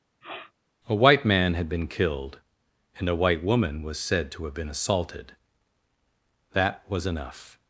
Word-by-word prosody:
A 110 - +1
white 140 +4 +7
man 90 -4 +4
had 85 -2 -4
been 85 -1 -4
killed 70 -2 -3 0.6
and 90 - -4
a 85 - +1
white 85 -2 +2
woman 90 -7 0
was 75 0 -8
said - - -1
to 80 - -10
have 75 -2 -9
been 80 -3 -8
assaulted. 75 - -3 1.2
That - - 0
was 95 -2 -4
enough. 80 -7 -8
85 Hz, 150 wpm, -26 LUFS, 75-95 Hz, 1.2 s, white